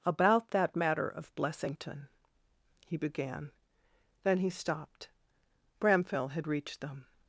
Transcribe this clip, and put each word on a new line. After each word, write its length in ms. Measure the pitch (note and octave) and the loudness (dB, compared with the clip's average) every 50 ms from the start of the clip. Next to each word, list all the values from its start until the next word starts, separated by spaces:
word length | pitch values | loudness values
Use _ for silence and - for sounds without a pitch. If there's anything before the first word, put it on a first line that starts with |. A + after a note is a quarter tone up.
| _ | _
"About 460 | F3+ D#3+ - F3+ G3+ A3 A3+ A3 _ | -2 2 4 6 6 6 6 4 _
that 260 | - G3 F#3 - - | 0 2 2 2 0
matter 320 | E3+ E3+ D#3+ D#3 D#3+ D3 | 0 2 2 2 2 -2
of 240 | - - - D#3 - _ | -4 -4 -8 -12 -10 _
Blessington" 720 | - C#3+ D3 D#3+ - - C#3 D3 - - - - C#3+ C#3 - _ _ _ _ _ _ _ _ _ _ _ _ _ _ - | -2 -2 -2 -2 -4 -6 -6 -6 -6 -10 -10 -10 -10 -14 -16 _ _ _ _ _ _ _ _ _ _ _ _ _ _ -8
he 100 | _ E3+ | _ -6
began. 540 | D3+ D#3 D3+ D3+ - C#3+ C3+ - - D3+ C#3+ _ _ _ _ _ _ _ _ _ _ _ _ _ _ _ | -4 -4 -4 -4 -4 -6 -6 -6 -8 -10 -12 _ _ _ _ _ _ _ _ _ _ _ _ _ _ _
Then 160 | G3 F#3 F3+ | 2 2 2
he 100 | F#3 F#3 | 2 -2
stopped, 640 | F3+ - - - D3+ D#3+ D3+ _ _ _ - - _ _ _ _ _ _ _ _ _ _ _ _ _ _ | -2 -2 -4 -4 -4 -4 -6 _ _ _ -20 -20 _ _ _ _ _ _ _ _ _ _ _ _ _ _
Bramfell 520 | G#3+ G#3+ G3 F3+ F3 - D3+ C3+ B2+ C#3 | 4 4 4 4 2 0 -2 -4 -4 -2
had 160 | C3+ E3+ D3+ | -4 -6 -4
reached 340 | D#3 D3+ D3 C#3+ - - - | -2 -4 -4 -4 -8 -12 -10
them. 260 | - D3 C3+ C#3 B2+ _ _ _ _ | -10 -10 -10 -12 -16 _ _ _ _